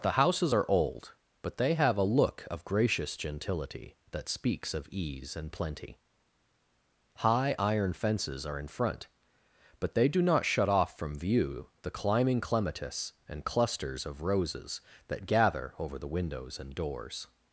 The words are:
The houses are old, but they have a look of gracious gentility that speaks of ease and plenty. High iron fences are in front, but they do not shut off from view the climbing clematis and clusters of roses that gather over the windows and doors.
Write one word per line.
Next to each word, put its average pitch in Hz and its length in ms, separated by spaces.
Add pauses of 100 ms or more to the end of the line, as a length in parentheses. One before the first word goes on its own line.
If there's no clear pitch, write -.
The 98 100
houses 147 440
are 110 160
old, 82 440 (280)
but - 160
they 147 180
have 131 220
a 98 100
look 120 420
of 82 140
gracious 104 540
gentility 76 800 (160)
that - 180
speaks - 440
of 76 180
ease 73 440
and 78 160
plenty. - 460 (1200)
High 127 420
iron 104 320
fences 85 540
are 73 120
in 71 120
front, - 400 (720)
but 90 140
they 120 120
do 175 140
not 175 240
shut 98 240
off 95 280
from 76 220
view 76 500 (120)
the - 100
climbing 120 480
clematis 92 720 (160)
and 73 160
clusters - 640
of 71 160
roses 92 580 (300)
that 95 180
gather 90 500
over 71 220
the 71 140
windows 73 480
and 67 120
doors. 71 540 (260)